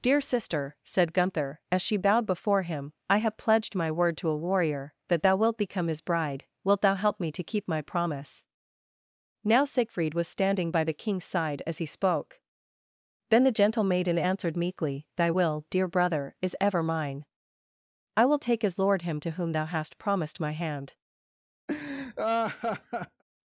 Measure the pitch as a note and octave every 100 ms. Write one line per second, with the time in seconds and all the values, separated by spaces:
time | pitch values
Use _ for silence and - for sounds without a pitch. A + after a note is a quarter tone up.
0 | A#3+ C#4+ - A#3+ - D3+ C#3 _ - -
1 | E3+ F#3 F3+ E3 C#3 D3 _ F#3 - G#3
2 | G3 A3+ G#3+ F3+ - G3 E3+ D3+ C#3+ _
3 | - G#3 A3 - - A3+ - F#3 E3 D#3+
4 | F3 D#3 E3 D3+ E3+ F#3+ E3 C#3+ C#3 _
5 | _ E3+ F#3+ F#3+ A3 A3+ G3+ G3 E3+ D#3
6 | - E3+ D3+ C#3 _ _ G3 G3 G3 F#3+
7 | G#3 - E3 - - G#3 - D#3+ D3 F3
8 | E3+ C#3+ C#3 - _ _ _ _ _ _
9 | _ _ _ _ G#3 A#3+ C#4 - A3+ -
10 | D#3+ D#3+ E3+ - F#3+ G3 E3+ D#3+ D#3+ D3+
11 | G#3+ F#3+ - F3+ D#3+ C#3+ - D#3+ D#3+ -
12 | F#3+ D#3+ - - _ _ _ _ _ _
13 | _ _ _ A3+ C4 A3 G#3 A3+ G3 F3+
14 | F3+ E3+ F3 F#3+ E3+ D#3+ F3 - D3+ C#3
15 | - - E3+ F3+ E3+ D3+ - F#3 F#3 F3+
16 | F3 D#3 C#3 _ F#3 - G3+ F#3+ D#3+ D#3+
17 | D3 C#3 D3 _ _ _ _ _ _ _
18 | _ - B3+ D4 - A#3 G3+ F3 F#3+ F#3+
19 | E3+ D3+ E3 D#3+ E3+ D#3 D#3 E3+ D#3 -
20 | - G3 D3+ - D3+ D3+ E3 D3 C#3 _
21 | _ _ _ _ _ _ - D4+ D4 C#4
22 | C4 - A3 A3+ A3+ - A#3 G3 _ A#3
23 | F3 _ _ _